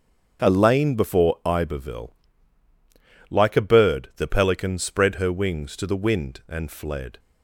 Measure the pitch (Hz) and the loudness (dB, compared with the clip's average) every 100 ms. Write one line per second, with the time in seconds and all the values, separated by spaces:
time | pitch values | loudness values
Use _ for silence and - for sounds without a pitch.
0 | _ _ _ _ 104 92 110 131 147 113 | _ _ _ _ 2 4 4 4 0 0
1 | 98 95 82 - 82 87 82 73 67 57 | 0 2 2 2 -2 -2 -2 -6 -10 -12
2 | 60 _ _ _ _ _ _ _ _ _ | -14 _ _ _ _ _ _ _ _ _
3 | _ _ _ 98 107 - 101 113 101 67 | _ _ _ 0 2 2 4 4 6 0
4 | - _ - 104 95 92 95 92 - - | -8 _ -2 0 2 0 -4 -6 -6 0
5 | 98 92 92 90 98 80 71 - 92 98 | 0 0 -4 -2 -4 -4 -10 -10 -6 -4
6 | 107 104 69 67 - 82 80 - 76 71 | -2 -2 -6 -14 -12 -10 -10 -10 -10 -8
7 | 64 - _ _ | -10 -16 _ _